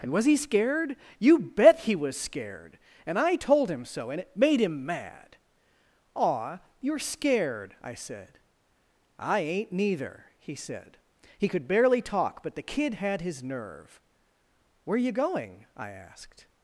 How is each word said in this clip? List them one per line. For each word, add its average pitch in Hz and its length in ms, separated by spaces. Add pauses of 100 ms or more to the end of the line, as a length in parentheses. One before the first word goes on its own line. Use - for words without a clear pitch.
And 127 100
was 202 140
he 302 100
scared? 277 600 (220)
You 302 200
bet 233 420
he 220 140
was 143 240
scared! 98 600 (260)
And 170 140
I 339 160
told 277 340
him 123 160
so 123 240
and 147 100
it - 160
made 277 240
him 160 260
mad! 139 520 (800)
'Aw, 156 440 (220)
you're 285 180
scared!' 139 800
I 120 120
said. 107 460 (800)
'I 185 200
ain't 180 320
neither!' 180 540 (120)
he - 180
said. - 420 (400)
He 202 100
could 147 200
barely 240 340
talk, - 400
but - 140
the 147 60
kid 285 340
had 196 260
his 151 220
nerve! 104 560 (840)
'Where 196 140
you 247 140
going?' 180 540 (100)
I 104 140
asked. - 580 (160)